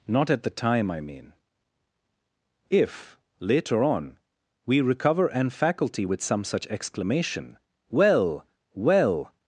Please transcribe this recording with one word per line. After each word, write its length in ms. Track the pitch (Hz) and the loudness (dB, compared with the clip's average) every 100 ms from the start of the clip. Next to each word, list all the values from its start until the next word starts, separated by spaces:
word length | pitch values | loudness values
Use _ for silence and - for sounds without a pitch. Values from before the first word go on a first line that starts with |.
| - | 0
Not 220 | 120 165 | 0 2
at 140 | 131 | 0
the 60 | - | -2
time, 400 | - 117 120 101 | -2 0 0 0
I 80 | 82 | -4
mean. 340 | 73 69 62 _ _ _ _ _ _ _ _ _ _ _ _ _ _ | -10 -14 -18 _ _ _ _ _ _ _ _ _ _ _ _ _ _
If, 480 | 196 131 - - _ _ _ | 2 2 -2 -20 _ _ _
later 440 | 92 143 - 110 | 0 0 2 0
on, 340 | 143 104 71 - _ _ _ _ | 2 0 -4 -16 _ _ _ _
we 160 | - 135 | 0 2
recover 460 | 127 127 151 165 180 | 2 2 2 2 0
an 220 | 127 131 | 0 -2
faculty 560 | - 156 175 139 - | 0 -2 0 -4 -2
with 180 | 92 95 | -4 -4
some 240 | - 104 | -2 -2
such 220 | 101 98 - | -2 -6 -6
exclamation: 880 | 107 - - 92 147 165 - 62 - _ _ _ | -8 -8 -6 -2 -2 -2 -8 -10 -20 _ _ _
'Well! 560 | 127 202 156 90 73 _ _ _ | 2 4 4 0 -4 _ _ _
Well! 580 | - 123 196 127 80 67 _ | -2 2 2 2 -2 -6 _